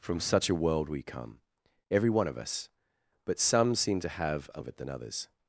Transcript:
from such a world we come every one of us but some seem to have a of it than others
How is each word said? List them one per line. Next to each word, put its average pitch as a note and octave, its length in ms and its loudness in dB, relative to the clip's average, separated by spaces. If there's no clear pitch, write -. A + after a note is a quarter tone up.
from F2 180 -2
such - 300 2
a F#2+ 60 4
world D#2+ 340 2
we D2 140 -6
come A1+ 380 -12
every G#2 180 6
one G#2+ 180 2
of C2 80 -6
us - 340 -8
but - 160 -2
some A#2+ 360 4
seem G2+ 240 0
to F2 100 -4
have D2+ 460 -2
a - 60 -8
of A#1+ 100 -10
it - 80 -16
than C2+ 140 -8
others A#1+ 360 -10